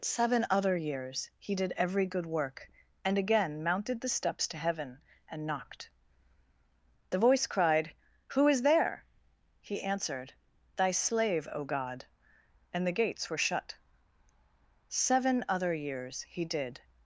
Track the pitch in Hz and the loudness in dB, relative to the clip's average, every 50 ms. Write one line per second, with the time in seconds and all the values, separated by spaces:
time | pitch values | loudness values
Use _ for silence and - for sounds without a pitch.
0 | - - - - 233 233 247 240 220 - 190 196 196 196 185 170 156 151 139 131 | -6 -4 0 0 2 2 2 2 2 2 2 2 2 2 0 0 -2 -4 -4 -4
1 | 131 131 139 - - - _ _ - - 202 185 190 185 - - 185 180 190 196 | -6 -6 -8 -8 -10 -10 _ _ -6 -4 -2 -2 -2 -2 0 -2 -2 0 2 0
2 | 196 180 - 185 165 165 160 160 143 131 - - - - - - - _ _ _ | 0 0 -2 -4 -4 -2 -2 -2 -2 -4 -6 -14 -20 -20 -20 -20 -20 _ _ _
3 | _ 190 196 202 190 190 220 220 190 151 151 151 156 170 180 196 208 - 247 233 | _ 0 0 0 2 4 2 2 2 0 -2 -2 0 0 0 0 0 -4 -4 -4
4 | - 254 - - - 170 160 - - - - 151 160 170 165 160 147 131 131 - | -4 -4 -4 -2 -2 -2 -2 -2 -6 -6 -4 -2 -2 -2 0 -2 -6 -8 -10 -16
5 | _ _ - _ _ - - 156 151 156 151 135 - - - _ - - _ _ | _ _ -20 _ _ -10 -8 -6 -4 -4 -4 -4 -6 -14 -16 _ -16 -18 _ _
6 | _ _ _ _ _ _ _ _ _ _ _ _ _ _ _ _ _ _ _ _ | _ _ _ _ _ _ _ _ _ _ _ _ _ _ _ _ _ _ _ _
7 | _ _ - 185 214 247 269 262 - - - 196 175 160 156 156 160 156 - _ | _ _ 0 4 6 6 6 6 2 -2 2 2 4 6 4 4 2 0 -10 _
8 | _ _ _ _ _ _ - 262 285 294 285 254 240 285 311 330 233 - - - | _ _ _ _ _ _ 2 4 6 6 6 4 4 4 4 4 4 2 -2 -6
9 | - _ _ - _ _ _ _ _ _ _ _ _ - 202 - - 196 196 - | -14 _ _ -20 _ _ _ _ _ _ _ _ _ -8 -6 -4 -2 -4 -4 -2
10 | - - 143 127 127 131 - _ _ _ _ _ _ _ _ - 190 190 180 - | -4 -6 -6 -8 -8 -12 -18 _ _ _ _ _ _ _ _ 0 2 2 2 0
11 | - - 233 226 226 214 180 160 147 - - 151 143 139 147 139 131 127 127 127 | 0 0 0 2 2 2 2 0 -2 -4 -6 -6 -4 -2 -2 -2 -2 -4 -6 -10
12 | - _ _ _ _ _ _ _ _ _ _ _ _ _ - 175 180 180 175 220 | -14 _ _ _ _ _ _ _ _ _ _ _ _ _ -4 0 0 0 2 2
13 | 226 190 - - - - 165 156 - - 180 - - - - _ _ _ _ _ | 0 0 0 -6 -6 -6 -2 -2 0 0 0 -2 -4 -6 -20 _ _ _ _ _
14 | _ _ _ _ _ _ _ _ _ _ _ _ _ _ _ _ _ _ - - | _ _ _ _ _ _ _ _ _ _ _ _ _ _ _ _ _ _ -4 -2
15 | - - 254 262 247 262 254 247 - - 190 180 185 175 165 156 147 143 135 127 | 2 2 2 4 4 2 2 2 0 0 -2 0 0 0 -2 -2 -2 -4 -6 -6
16 | 127 127 127 - - - - 175 170 165 - 151 135 123 143 - - _ _ _ | -8 -8 -10 -12 -12 -10 -6 -6 -4 -2 -2 -4 -4 -4 -8 -14 -20 _ _ _
17 | _ | _